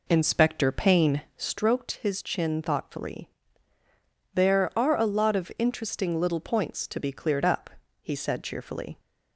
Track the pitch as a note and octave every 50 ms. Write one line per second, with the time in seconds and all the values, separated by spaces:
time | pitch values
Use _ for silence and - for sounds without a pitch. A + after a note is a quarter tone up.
0 | _ _ E3+ D#3+ D#3 - - - D#3+ D#3+ - - C#3 C3+ C3 - - G3 F#3 F3
1 | D#3+ D3 C#3 D3+ - _ _ - - - - - G#3 A3 A#3+ B3 - - - -
2 | - G#3 F#3+ - - - - - E3 D#3+ D#3 D#3 D#3+ - D3 - - _ - -
3 | - D#2 - - - _ _ _ _ _ _ _ _ _ _ _ _ _ _ _
4 | _ _ _ _ _ _ _ F#3 F#3 F#3+ G3 G3 F#3+ - - - B3+ D4+ D4+ -
5 | A3+ G#3+ G3+ G#3 G#3+ G#3+ G#3 F#3+ F3 - - - A#3 B3 B3 - A3+ - - -
6 | F#3+ F3 E3+ D#3+ F3 F3 E3+ E3 - - A#3+ A3 E3+ - - - - - - B2+
7 | - C#3 C3+ - - D#3+ C#3+ C#3+ C#3 F3+ - - _ - - - _ _ _ _
8 | _ - D3 - - - B2+ - - - - D3 - - - - - - D#3+ _
9 | _ _ _ _ _ _ _